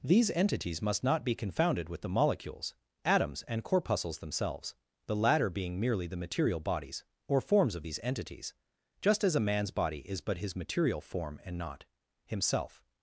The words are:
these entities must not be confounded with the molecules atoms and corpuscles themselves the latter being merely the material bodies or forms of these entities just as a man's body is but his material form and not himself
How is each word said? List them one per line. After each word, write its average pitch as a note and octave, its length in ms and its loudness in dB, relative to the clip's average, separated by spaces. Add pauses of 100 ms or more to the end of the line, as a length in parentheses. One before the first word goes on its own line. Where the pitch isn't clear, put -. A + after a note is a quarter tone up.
these G3+ 280 6
entities A#2 500 0
must G#2 220 0
not C#3+ 200 2
be A#2+ 120 0
confounded G#2+ 520 0
with E2+ 140 -6
the F#2+ 80 -4
molecules G#2+ 680 0 (300)
atoms D3+ 380 0
and A2+ 200 -4
corpuscles G#2+ 540 0
themselves - 580 -4 (300)
the G#2+ 100 0
latter A#2 340 4
being F2+ 300 -4
merely G#2 280 0
the F2 100 -6
material F2 420 0
bodies D#2 440 -4 (240)
or C#3 120 4
forms D#3 360 4
of D#2 80 -6
these D#2 200 -6
entities - 520 -6 (480)
just G#3 220 4
as F3 120 2
a C#3 60 4
man's G#2 300 0
body D#2 380 -2
is G2 120 -4
but F2+ 160 -2
his F2 180 -4
material F2+ 460 0
form D#2+ 420 -6
and F2+ 140 -6
not D2+ 280 -6 (400)
himself - 580 -4 (200)